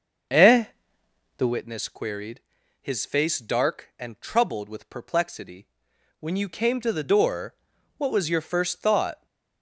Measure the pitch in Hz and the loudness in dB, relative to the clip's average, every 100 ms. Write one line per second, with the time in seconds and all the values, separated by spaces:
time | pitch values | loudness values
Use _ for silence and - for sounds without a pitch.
0 | _ _ _ 139 196 240 220 _ _ _ | _ _ _ 8 8 8 2 _ _ _
1 | _ _ _ _ 123 120 117 113 - - | _ _ _ _ -2 -2 -6 -10 -10 -8
2 | 110 104 104 120 _ _ _ _ - 123 | -6 -6 -8 -12 _ _ _ _ -8 -6
3 | - 143 156 - 107 120 143 - - _ | -2 0 0 -4 -2 0 0 -2 -20 _
4 | 120 110 - 226 208 110 101 107 - - | -14 -12 -2 0 2 -2 -6 -12 -12 -14
5 | - 165 170 - 95 90 - _ _ _ | -2 -2 -2 -8 -14 -14 -20 _ _ _
6 | _ _ 156 190 202 - 233 254 233 170 | _ _ -6 -4 -6 -2 -2 0 -2 -4
7 | 147 208 147 87 104 _ _ _ _ _ | 2 2 2 0 -8 _ _ _ _ _
8 | 277 220 156 165 - 175 180 - 214 202 | -2 -2 0 -2 -2 -2 -2 -2 0 0
9 | 90 - _ _ _ _ | -2 -6 _ _ _ _